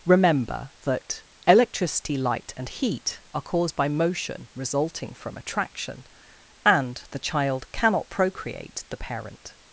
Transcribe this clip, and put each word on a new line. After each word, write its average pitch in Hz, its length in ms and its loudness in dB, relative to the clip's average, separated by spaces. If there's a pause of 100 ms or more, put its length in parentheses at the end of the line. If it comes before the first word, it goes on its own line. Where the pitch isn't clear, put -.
Remember 156 640 4 (100)
that - 400 -4 (240)
Electricity, 185 720 4
Light 127 400 -2
and 135 120 -8
Heat - 520 -4 (140)
are 143 60 -2
caused 170 340 0
by 143 120 0
Motion 160 680 -2
resulting 139 580 -4
from - 240 -12
Attraction, - 720 -8 (580)
and 135 340 4 (120)
the - 80 -8
child 139 520 -2
cannot - 400 0
procreate - 840 -4
the - 60 -8
parent. 110 580 -10 (180)